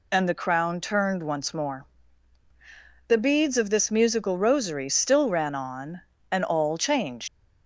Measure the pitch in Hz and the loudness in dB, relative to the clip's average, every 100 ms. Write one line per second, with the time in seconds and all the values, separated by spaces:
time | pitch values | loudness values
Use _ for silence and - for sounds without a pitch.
0 | _ 190 180 175 - 170 170 175 - 208 | _ 2 2 0 0 2 2 -4 -2 0
1 | 196 190 151 143 139 160 147 135 - _ | 0 -2 -4 -4 -4 -4 -4 -6 -14 _
2 | _ _ _ _ _ _ - - - - | _ _ _ _ _ _ -20 -20 -20 -20
3 | - 233 254 294 311 247 208 208 - 220 | 0 2 4 2 2 0 0 0 2 2
4 | 226 220 202 180 214 285 202 147 135 - | 2 2 -2 0 2 2 0 -6 -2 -2
5 | - 277 277 175 151 143 131 127 143 175 | 2 2 4 0 0 -4 -6 -8 -10 -14
6 | _ _ _ 190 - 165 151 160 - 285 | _ _ _ -2 0 0 0 -2 0 0
7 | 156 120 - _ _ _ | -2 -8 -14 _ _ _